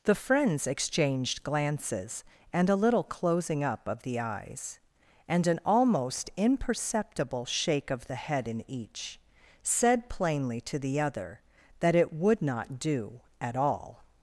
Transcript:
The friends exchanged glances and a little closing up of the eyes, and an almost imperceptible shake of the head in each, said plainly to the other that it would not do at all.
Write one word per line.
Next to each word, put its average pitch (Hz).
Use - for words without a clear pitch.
The 208
friends 254
exchanged 135
glances 147
and 180
a 196
little 208
closing 165
up 127
of 110
the 120
eyes, 107
and 175
an 165
almost 196
imperceptible 208
shake -
of 127
the 131
head 127
in 113
each, -
said 240
plainly 139
to -
the 135
other 104
that 170
it 170
would 190
not 131
do 123
at 120
all. 131